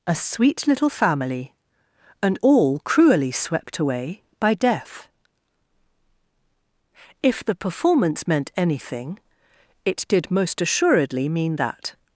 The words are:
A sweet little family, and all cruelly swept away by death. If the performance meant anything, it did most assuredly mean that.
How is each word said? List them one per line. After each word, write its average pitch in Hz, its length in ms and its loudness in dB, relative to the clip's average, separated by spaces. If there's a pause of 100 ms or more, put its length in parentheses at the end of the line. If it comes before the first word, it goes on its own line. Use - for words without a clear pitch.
A 170 80 0
sweet - 520 0
little 294 220 2
family, 135 640 -2 (680)
and 190 180 0
all 180 380 4
cruelly 185 520 4
swept - 460 -6
away 139 460 -4 (160)
by 220 160 2
death. - 520 -4 (2250)
If 262 220 2
the 220 100 -2
performance 190 720 0
meant 147 300 0
anything, 147 600 -4 (680)
it - 220 -4
did 185 240 0
most 185 280 -2
assuredly 156 680 0
mean 160 280 -2
that. - 380 -6 (200)